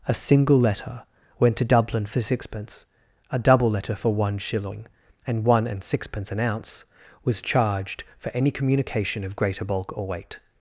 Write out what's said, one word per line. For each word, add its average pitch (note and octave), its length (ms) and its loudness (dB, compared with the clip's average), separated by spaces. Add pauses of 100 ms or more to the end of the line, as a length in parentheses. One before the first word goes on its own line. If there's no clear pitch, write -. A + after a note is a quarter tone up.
A B2 80 0
single C#3 440 6
letter A#2 440 0 (380)
went A#2+ 160 4
to B2 80 0
Dublin A2+ 420 2
for B2 140 -2
sixpence, - 640 -6 (480)
a C3 60 0
double B2 300 6
letter G#2 280 -2
for A2 180 0
one G#2 240 0
shilling, G2+ 500 -6 (400)
and A2+ 180 -2
one A#2 220 4
and G2+ 160 -6
sixpence - 480 -4
an G2+ 80 -4
ounce A2+ 460 -4 (400)
was A#2 160 0
charged G2+ 640 -2 (140)
for - 140 -8
any C3+ 180 2
communication C3 760 -2
of G2 120 -8
greater G2+ 280 -2
bulk F#2+ 320 -4
or G2+ 100 -6
weight. F#2 320 -8 (220)